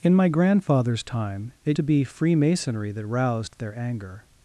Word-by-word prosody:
In 175 +1 +6
my 185 -1 +6
grandfather's 155 - +2
time 110 0 -7
it 150 -1 0
to 170 - +1
be 145 -2 +3
Freemasonry 150 -7 0
that 105 0 -9
roused 115 -3 -2
their 110 -1 -9
anger. 110 -4 -8
125 Hz, 160 wpm, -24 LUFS, 110-155 Hz, -, In